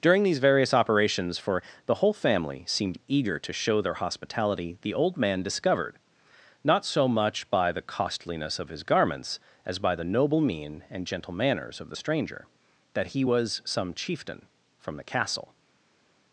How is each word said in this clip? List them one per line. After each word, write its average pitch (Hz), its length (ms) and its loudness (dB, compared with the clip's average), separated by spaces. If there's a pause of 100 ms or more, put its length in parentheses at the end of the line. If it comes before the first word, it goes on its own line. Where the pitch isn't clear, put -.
During 185 220 6
these 175 160 4
various 135 340 6
operations 104 640 4
for 92 240 0 (240)
the 117 100 2
whole 208 180 2
family 82 540 0
seemed 95 300 -2 (100)
eager 123 300 0
to - 160 -8
show 107 280 0
their 90 120 0
hospitality 90 880 -4
the 101 140 -4
old 175 200 0
man 98 280 0
discovered, 98 560 -2 (640)
not 185 220 4
so 139 220 2
much 110 440 0
by 90 200 4
the 85 120 -4
costliness 80 760 -6
of 87 120 -8
his 78 120 -10
garments 87 640 0 (240)
as 92 140 -6
by 92 180 0
the 82 80 -4
noble 139 360 2
mien 78 480 -4
and 92 180 -8
gentle 92 260 -8
manners 95 480 -2
of - 80 -14
the - 80 -12
stranger, - 520 -4 (460)
that 95 160 -2
he 135 160 -2
was 120 420 0
some 90 300 -4
chieftain - 520 -8 (320)
from - 180 -10
the 69 80 -14
castle. - 500 -6 (800)